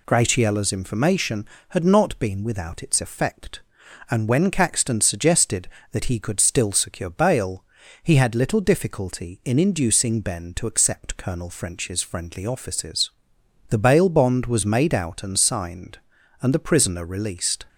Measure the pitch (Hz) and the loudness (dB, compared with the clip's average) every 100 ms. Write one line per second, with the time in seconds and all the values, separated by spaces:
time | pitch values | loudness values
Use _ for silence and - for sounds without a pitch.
0 | - 120 117 - 110 104 101 98 92 104 | 2 2 2 2 2 0 -2 -4 -6 -2
1 | 151 190 - 110 - - _ 185 170 202 | 0 0 -2 -6 -8 -18 _ 0 4 4
2 | 202 - 113 95 107 104 82 - - - | 4 -2 -6 -4 -6 -6 -8 -12 -4 -4
3 | 85 - 143 - - - _ _ - - | -4 -4 -4 -4 -18 -18 _ _ -20 -20
4 | - 117 107 127 190 - 175 - - 110 | -2 -2 2 4 4 2 0 0 -2 2
5 | - 107 151 175 - 98 - - - 110 | 0 2 4 4 2 0 -6 -20 -6 -2
6 | - 117 - 101 - - 107 95 - - | 0 0 -2 0 2 2 2 0 -2 -6
7 | 92 85 175 143 95 92 _ _ - - | -10 0 2 2 0 -6 _ _ -20 -6
8 | - 143 127 113 135 214 190 180 110 - | 4 6 6 2 0 2 2 2 0 -6
9 | 92 - 87 92 - 123 196 165 120 - | -8 -8 -12 -8 0 2 4 2 2 2
10 | 120 113 101 85 85 90 113 - - - | 2 -2 -2 -8 -10 -8 -4 0 0 -2
11 | - - - 90 87 - 90 87 - 90 | -10 -8 -6 -6 -8 -10 -10 -8 -8 -6
12 | - 90 85 92 101 131 - - 80 80 | -6 -8 -8 -8 -6 -8 -8 -8 -8 -6
13 | - _ _ _ _ _ - 117 123 147 | -6 _ _ _ _ _ -4 2 4 6
14 | 190 160 127 127 120 117 101 113 160 117 | 6 4 4 2 0 0 2 2 2 0
15 | 85 - 98 95 - 117 87 90 90 - | -4 -8 -6 0 0 0 -6 -10 -16 -20
16 | _ _ _ _ 123 160 - 156 98 87 | _ _ _ _ 0 0 2 2 2 -2
17 | 85 95 107 90 - - - | -6 -6 -6 -6 -6 -6 -10